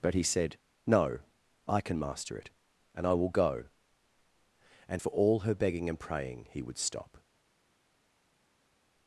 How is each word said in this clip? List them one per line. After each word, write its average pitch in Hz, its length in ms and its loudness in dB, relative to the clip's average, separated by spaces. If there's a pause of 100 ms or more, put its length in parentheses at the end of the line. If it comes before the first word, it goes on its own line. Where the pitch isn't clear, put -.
But 87 120 0
he 90 100 2
said: 82 340 0 (280)
"No! 78 340 4 (480)
I 101 140 2
can 87 160 -4
master 69 400 -6
it, 50 120 -14 (440)
and 87 140 -2
I 90 60 4
will 90 160 2
go"; 76 360 2 (1200)
and 92 140 -4
for - 100 -4
all 104 320 4
her 107 120 0
begging 87 340 0
and 82 120 -4
praying 64 520 -6
he 71 100 -6
would 62 160 -10
stop. - 420 -8 (1900)